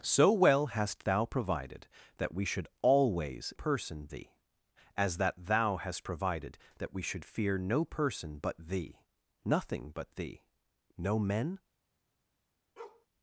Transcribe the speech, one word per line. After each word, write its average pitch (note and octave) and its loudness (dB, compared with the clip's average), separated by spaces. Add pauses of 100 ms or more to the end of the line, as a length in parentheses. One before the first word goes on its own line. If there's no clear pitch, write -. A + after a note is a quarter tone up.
So D3+ 6
well D3+ 6
hast G#2+ -2
thou G#2 2
provided F2 -2 (300)
that - -4
we G2 -2
should F#2+ -4 (140)
always F#2 4
person E2+ -6
thee, - -12 (580)
as F#2+ 0
that F#2 0
thou G#2 0
hast F2+ -6
provided E2 -4 (220)
that - -6
we F#2 -4
should E2+ -8
fear G2+ -2
no G#2+ 0
person E2 -4
but - -4
thee, E2+ -6 (400)
nothing F#2 -2
but - -10
thee; D#2+ -8 (540)
no G2 0
men? C3 0 (1600)